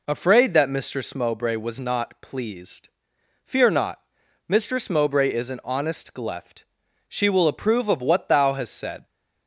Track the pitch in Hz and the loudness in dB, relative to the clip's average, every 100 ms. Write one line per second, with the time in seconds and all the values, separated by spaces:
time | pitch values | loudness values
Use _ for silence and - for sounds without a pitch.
0 | - 147 170 226 214 160 135 139 - 139 | -4 -2 4 4 6 2 2 -2 -2 -4
1 | - 135 120 110 117 113 113 113 123 123 | -6 -2 -2 0 -2 -2 -4 -6 -2 -2
2 | 120 - - 135 113 90 90 - _ _ | -4 -10 -10 -8 -6 -8 -10 -12 _ _
3 | _ _ _ _ - 262 240 156 101 - | _ _ _ _ -4 4 4 4 0 -6
4 | _ _ _ _ - 202 - 254 - 160 | _ _ _ _ 0 0 2 -2 0 2
5 | 147 139 139 113 123 127 - 131 151 165 | 2 2 2 0 -4 -8 -4 -4 -2 -6
6 | - - 113 87 - - _ _ _ _ | -8 -6 -6 -6 -12 -20 _ _ _ _
7 | _ - 202 190 165 - 208 240 214 151 | _ -2 0 2 2 0 0 0 0 -2
8 | 127 185 - 147 139 135 120 - 90 85 | 2 0 2 2 2 0 -6 -6 -6 -10
9 | _ _ _ _ | _ _ _ _